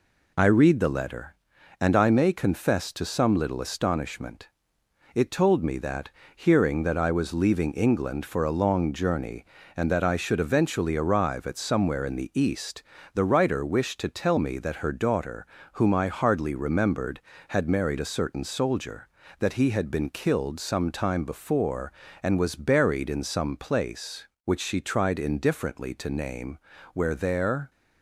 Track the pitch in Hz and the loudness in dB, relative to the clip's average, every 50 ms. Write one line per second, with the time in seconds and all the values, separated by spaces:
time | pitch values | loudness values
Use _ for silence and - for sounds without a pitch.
0 | _ _ _ _ _ _ _ - 95 101 107 113 147 170 160 113 92 76 67 67 | _ _ _ _ _ _ _ 4 6 6 8 8 8 8 6 6 2 0 0 -2
1 | 65 64 64 60 62 - - _ _ _ _ _ - - - _ 92 92 92 104 | -4 -6 -8 -12 -14 -16 -20 _ _ _ _ _ -20 -20 -4 _ 2 4 6 6
2 | 104 113 113 120 151 185 175 - - 101 85 - - - 113 87 - - - - | 6 6 6 6 4 2 2 2 0 0 0 0 0 0 0 0 -2 -6 -8 -8
3 | 87 - - - 127 113 107 85 78 65 64 64 64 - - - - 95 87 78 | -6 -4 0 0 2 2 2 2 0 -2 -4 -6 -6 -6 -4 -2 0 0 0 -2
4 | 69 - - - 64 60 55 - - _ _ _ _ _ _ _ _ _ _ _ | -4 -6 -10 -12 -12 -12 -12 -16 -20 _ _ _ _ _ _ _ _ _ _ _
5 | _ _ _ 120 127 - - - 180 196 190 131 82 73 65 64 62 69 65 69 | _ _ _ -2 -2 -2 0 2 4 4 4 4 2 -2 -2 -2 -4 -4 -6 -6
6 | 69 - _ - - - _ - - 170 165 147 98 73 71 80 80 85 80 85 | -8 -10 _ -20 -20 -20 _ -2 4 6 6 6 6 4 2 2 0 0 0 2
7 | 82 85 85 85 82 - 85 85 92 107 104 85 82 76 67 69 104 127 120 87 | 2 2 2 0 0 -2 0 2 2 4 4 2 0 -2 0 2 2 2 2 2
8 | 67 64 65 76 73 - - 87 80 76 78 85 98 98 98 92 85 78 69 76 | 0 -4 -6 -6 -8 -4 -2 -2 0 0 2 2 2 2 4 2 2 0 0 0
9 | 90 90 85 78 64 57 58 58 _ _ - - - - - - 85 80 87 87 | 0 0 0 0 -4 -8 -10 -12 _ _ -20 -20 -20 -12 -6 -2 0 2 2 2
10 | 90 90 87 85 - - 113 85 85 73 - 147 165 160 - - 87 80 80 76 | 2 0 0 -2 -2 -2 0 0 0 0 2 0 2 0 -2 -2 -2 0 0 0
11 | 78 85 101 104 95 76 65 64 - 69 65 - - - 120 107 101 85 71 67 | 0 2 2 2 0 0 -4 -6 -8 -8 -8 -8 -4 -2 0 2 2 0 0 -2
12 | 69 69 65 64 64 - _ - 143 120 65 - - - - - _ _ - - | -4 -4 -4 -6 -8 -4 _ 0 0 0 -2 -4 -10 -12 -14 -16 _ _ -20 -20
13 | - - _ 95 98 95 131 156 185 170 78 67 71 73 87 123 131 - - - | -20 -6 _ 0 2 2 4 2 2 2 0 -2 -2 0 0 -2 -2 -2 -6 -6
14 | - 85 _ - - 175 175 135 78 67 65 65 64 80 78 - - 78 69 64 | -8 -8 _ -4 -2 0 2 2 0 -2 -4 -4 -6 -6 -6 -2 -4 -4 -2 0
15 | - 120 117 92 73 67 58 57 - _ - - - - _ - 117 104 101 92 | 0 0 0 0 -2 -6 -10 -12 -14 _ -20 -20 -20 -20 _ 2 2 4 4 2
16 | 95 92 - - 131 117 107 78 76 76 69 64 69 73 80 92 110 104 87 - | 0 -2 -2 0 2 2 2 2 0 -4 -4 -4 -2 0 0 2 2 2 0 0
17 | 65 65 73 - _ - - - - _ - 101 82 78 92 98 95 78 71 65 | -4 -6 -8 -10 _ -20 -20 -20 -14 _ -4 -2 0 0 0 0 0 -2 -2 -4
18 | 71 - - - 87 - - 69 67 - - - 131 131 131 104 - - 53 52 | -4 -6 -2 -4 -4 -2 -4 -6 -8 -6 -4 -2 -2 0 -2 -4 -4 -8 -14 -14
19 | - _ _ _ - - - _ 107 95 - 123 131 135 107 107 85 69 73 78 | -18 _ _ _ -20 -20 -6 _ -2 -2 2 2 0 2 2 0 -2 -2 -2 -2
20 | 73 69 - - - 170 143 82 67 71 73 82 - - 107 95 87 82 - - | -2 -2 -6 -4 -2 0 0 0 -2 -4 -6 -8 -6 -4 0 0 0 0 -2 -2
21 | 110 98 92 87 78 69 78 - - - 151 143 104 76 64 64 67 - _ - | -2 0 0 -2 -2 -4 -8 -10 -4 -2 0 0 0 0 -2 -4 -8 -10 _ -20
22 | - - - - - 92 98 90 90 82 - 73 73 127 135 151 147 95 71 67 | -20 -20 -16 -6 -2 0 2 2 2 0 -2 -4 0 2 2 4 4 2 0 -2
23 | 67 69 73 71 71 - - 92 78 73 71 - - - 143 120 76 58 57 - | -2 -2 -4 -4 -4 -4 -4 -2 -2 -2 -4 -8 -6 -4 -2 -2 -2 -4 -8 -12
24 | - - - - - _ _ _ _ - 92 - - - - 92 - - - 113 | -14 -14 -14 -16 -18 _ _ _ _ -2 -2 -2 -2 -4 -4 -4 -4 -2 -2 0
25 | 98 95 92 80 73 73 76 73 - 143 160 - - 76 - - 65 65 65 - | 2 2 0 0 0 -2 -2 0 0 0 0 0 -6 -8 -8 -8 -10 -10 -10 -8
26 | - 73 69 73 73 65 62 62 62 67 76 - _ - - - - - _ 90 | -6 -6 -4 -4 -4 -6 -8 -8 -10 -10 -12 -14 _ -20 -20 -20 -20 -10 _ -2
27 | 87 80 78 69 95 90 90 90 90 101 123 143 143 - _ _ _ _ _ _ | 0 0 0 0 -2 -2 0 0 0 -2 -2 -4 -6 -10 _ _ _ _ _ _